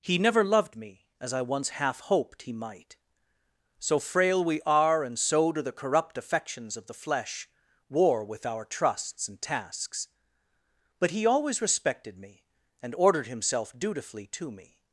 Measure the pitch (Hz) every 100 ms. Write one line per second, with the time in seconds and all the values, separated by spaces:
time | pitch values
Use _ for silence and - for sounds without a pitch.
0 | - 175 214 226 196 214 - 226 214 190
1 | _ _ 127 131 123 139 139 - 143 123
2 | - 190 123 - - 113 113 95 _ -
3 | _ _ _ _ _ _ _ _ - 151
4 | - 180 185 185 170 156 156 151 156 160
5 | 131 117 - 156 160 156 131 - 135 147
6 | - - - 160 - - 110 110 98 -
7 | - 139 110 - - _ _ _ _ 139
8 | 180 120 104 107 123 110 107 - 151 104
9 | - - - 101 - 139 87 - - -
10 | - _ _ _ _ _ _ _ _ _
11 | 175 196 220 269 294 233 220 - - 123
12 | 113 92 98 98 _ _ _ _ 123 120
13 | 185 165 113 120 - 123 110 123 202 156
14 | - 110 98 - 156 98 90 _ _